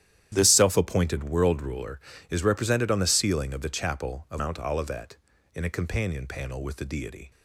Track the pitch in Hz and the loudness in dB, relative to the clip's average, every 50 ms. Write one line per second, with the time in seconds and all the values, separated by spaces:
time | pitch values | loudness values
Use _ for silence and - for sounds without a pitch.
0 | _ _ _ _ _ _ 101 95 95 - - - 104 92 - 95 87 - - 95 | _ _ _ _ _ _ 2 4 6 6 8 8 6 6 6 2 2 4 2 2
1 | 87 82 80 71 71 71 80 85 90 90 85 73 71 67 64 65 60 - - - | 2 2 0 -4 -4 -2 2 4 4 4 2 0 -4 -6 -6 -6 -8 -10 -12 -14
2 | - - - - - _ - 85 85 107 104 - 117 107 120 120 120 107 110 101 | -16 -20 -20 -20 -8 _ -4 0 2 2 2 2 0 0 2 0 2 0 2 2
3 | 92 85 - - - 101 87 76 69 67 67 67 71 73 - - - 87 71 69 | 2 2 2 2 2 2 0 0 -2 -4 -6 -6 -6 -6 -6 -4 -4 -4 -4 -4
4 | - 64 64 69 - _ - 76 73 78 82 - 58 69 76 80 78 73 67 58 | -6 -8 -8 -10 -12 _ -6 -4 -4 -4 -4 -6 -4 -2 -2 -2 -2 -4 -6 -8
5 | 55 - - _ _ _ _ _ _ _ _ 80 82 87 - - 87 80 - 117 | -10 -14 -20 _ _ _ _ _ _ _ _ -6 -6 -4 -2 -4 -4 -2 -2 -2
6 | 110 95 80 69 65 65 - 69 67 65 64 65 69 69 67 - - 67 76 73 | -2 -2 -4 -6 -8 -8 -8 -8 -8 -6 -6 -6 -6 -6 -6 -8 -8 -6 -6 -6
7 | 64 - - - - - _ _ | -6 -8 -12 -14 -18 -20 _ _